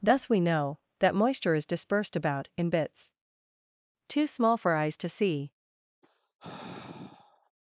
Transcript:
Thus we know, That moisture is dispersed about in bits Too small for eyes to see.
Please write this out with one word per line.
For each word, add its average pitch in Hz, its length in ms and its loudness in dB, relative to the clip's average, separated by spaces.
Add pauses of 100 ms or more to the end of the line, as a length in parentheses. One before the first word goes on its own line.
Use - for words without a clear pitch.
Thus 240 280 2
we 220 100 4
know, 156 400 0 (200)
That 185 160 4
moisture 202 400 2
is 151 120 0
dispersed 202 500 -2
about 147 400 -2
in 170 140 0
bits - 420 -4 (960)
Too - 180 0
small 233 300 2
for 180 180 0
eyes 156 240 0
to 175 100 -6
see. 151 440 -2 (2250)